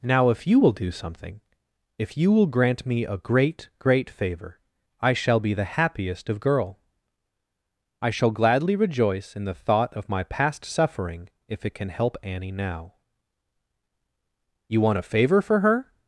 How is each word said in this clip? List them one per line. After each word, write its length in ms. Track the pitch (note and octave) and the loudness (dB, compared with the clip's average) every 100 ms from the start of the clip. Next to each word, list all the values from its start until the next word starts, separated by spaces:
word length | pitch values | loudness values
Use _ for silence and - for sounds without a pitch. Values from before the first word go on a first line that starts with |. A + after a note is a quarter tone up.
Now, 260 | B2 C3 B2+ | 2 4 4
if 180 | A2+ E3+ | 2 4
you 120 | B3 | 6
will 160 | F#3+ | 6
do 180 | G#2 F2+ | 2 -6
something, 500 | - E2+ E2 E2+ G#2 _ _ _ _ _ - | -6 -12 -12 -14 -16 _ _ _ _ _ -8
if 200 | A2 C#3+ | -6 0
you 140 | F3+ | 4
will 160 | A3 F#3 | 4 4
grant 400 | B2 B2 B2 B2+ | 2 2 0 -2
me 180 | A#2+ | -4
a 120 | G#2 G2 | -2 -6
great, 520 | - B2 C#3+ - - _ | 0 2 2 -2 -20 _
great 300 | C3 B2+ - | 2 2 0
favor, 520 | - F#2+ E2 - - _ _ _ _ | -6 -4 -4 -12 -18 _ _ _ _
I 120 | B2 | 0
shall 280 | B2 - A#2 | 0 2 2
be 140 | G#2+ | 0
the 100 | G#2 | -2
happiest 640 | F#2+ - E3 - F#2 F2+ - | -2 -2 -2 -2 -6 -6 -6
of 100 | G#2 | -4
girl; 400 | C#3 C#3 F#2+ G2 _ _ _ _ _ _ _ _ _ _ _ _ | -2 -2 -4 -10 _ _ _ _ _ _ _ _ _ _ _ _
I 100 | B2 | -6
shall 200 | - A#2 | 0 0
gladly 460 | G#2+ A2+ B2+ F3 G3+ | 4 2 2 0 0
rejoice 580 | G#3+ C3 G#2+ F#2+ - | 0 2 0 0 -8
in 80 | G#2 | -8
the 120 | G2 | -6
thought 380 | F2 - G#2+ A#2+ A2 | -6 0 0 0 -6
of 120 | G2+ | -6
my 140 | G2 | -6
past 420 | F#2 - D3 - | -4 -2 -2 -2
suffering 640 | - - D#3+ - F2+ E2+ F2 _ _ | -8 -2 -2 -2 -8 -8 -16 _ _
if 160 | G#2+ | -8
it 100 | G#2+ | -8
can 140 | - G2 | -8 -10
help 280 | - A#2+ - | -2 -4 -4
Annie 300 | G2 F#2 F#2+ | -10 -8 -8
now." 420 | F#2+ G2 E2 F2 _ _ _ _ _ _ _ _ _ _ _ _ _ _ _ _ _ _ | -6 -6 -6 -12 _ _ _ _ _ _ _ _ _ _ _ _ _ _ _ _ _ _
"You 120 | A2 | 2
want 180 | A2 G2 | 2 0
a 40 | |
favor 380 | - A2 B2+ G3 | 0 0 4 2
for 200 | - G#3+ | 2 2
her?" 320 | G#3 A#3 C4 _ | 2 0 -4 _